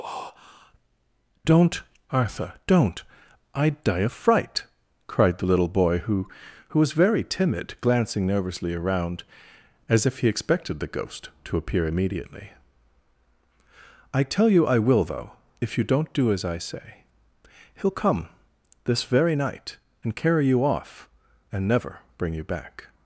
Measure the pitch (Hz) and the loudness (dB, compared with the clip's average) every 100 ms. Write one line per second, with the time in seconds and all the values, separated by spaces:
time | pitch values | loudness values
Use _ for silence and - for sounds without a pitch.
0 | - - - - - - - _ _ _ | -10 -12 -12 -18 -20 -20 -20 _ _ _
1 | _ _ _ _ - 160 170 - - _ | _ _ _ _ 4 4 4 0 -14 _
2 | _ 131 113 - 87 - - 185 107 - | _ -2 -2 -4 -10 -10 2 2 2 -2
3 | - - _ _ _ 139 156 147 - 90 | -20 -20 _ _ _ -2 -2 0 -2 0
4 | 107 - - 220 - - - _ _ _ | -2 0 0 2 -2 -12 -12 _ _ _
5 | - - 98 90 92 90 87 95 87 87 | -8 2 2 2 2 2 2 2 2 0
6 | 113 98 92 - - - _ 156 147 156 | 0 -2 -4 -12 -20 -20 _ 0 0 2
7 | 190 196 - - 185 85 - - 120 123 | 2 2 -2 -2 0 0 -6 -2 0 2
8 | 110 107 92 101 92 87 87 85 87 95 | 0 -2 0 0 -2 -4 -4 -2 -2 -2
9 | 87 87 - - - - _ _ - 113 | -2 -6 -12 -20 -20 -20 _ _ 0 2
10 | 131 - 117 - - 175 - 76 76 - | 2 0 -2 -2 -2 -4 -2 -8 -6 -6
11 | - - - _ - 82 - 95 80 85 | -8 -12 -18 _ -4 -4 -2 -2 0 0
12 | 95 90 - - 104 - _ _ _ _ | -2 -4 -10 -16 -20 -20 _ _ _ _
13 | _ _ _ _ _ _ _ - - - | _ _ _ _ _ _ _ -20 -20 -20
14 | _ 131 139 - 226 190 - 123 110 120 | _ -2 0 2 4 6 4 4 4 4
15 | 76 67 - - _ _ 113 - 107 131 | 2 -4 -10 -18 _ _ -4 -2 0 0
16 | 156 - 120 98 87 85 - - - - | 0 0 0 0 -2 -6 -10 -12 -14 -20
17 | _ _ _ _ _ - - - 196 190 | _ _ _ _ _ -20 -20 -4 -4 0
18 | 208 90 - _ _ _ _ _ - 120 | 0 0 -4 _ _ _ _ _ -2 -2
19 | - 123 170 147 139 - - - _ _ | 0 2 2 0 -4 -8 -18 -20 _ _
20 | 117 - 160 165 139 127 143 107 - - | -6 -2 0 2 4 2 2 -2 -6 -20
21 | - _ _ _ _ 98 95 120 - - | -20 _ _ _ _ -4 0 0 -2 -14
22 | _ - 85 80 78 85 - - - _ | _ -6 -6 -4 -6 -8 -8 -20 -20 _